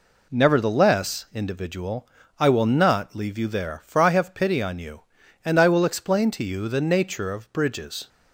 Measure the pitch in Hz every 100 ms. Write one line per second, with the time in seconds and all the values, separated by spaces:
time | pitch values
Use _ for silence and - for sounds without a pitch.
0 | _ _ _ 123 143 143 107 113 202 101
1 | 92 - - 110 101 90 92 95 90 117
2 | _ _ _ _ 147 120 113 135 185 104
3 | 101 107 104 101 110 107 85 78 _ 151
4 | 175 180 180 - 190 165 95 87 80 76
5 | _ _ _ _ 165 160 170 175 175 -
6 | - 190 220 - 104 95 110 131 156 180
7 | 190 - 98 104 - - 147 - 73 -
8 | - _ _